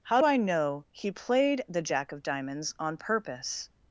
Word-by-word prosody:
How 235 +2 +4
I 290 -3 +7
know 150 -9 +1
he 205 -2 -5
played 265 +6 +2
the 175 -1 -1
jack 140 -2 -1
of 145 - -12
diamonds 140 +1 -3
on 155 0 -2
purpose? 215 - -3
160 Hz, 170 wpm, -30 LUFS, 145-225 Hz, -, I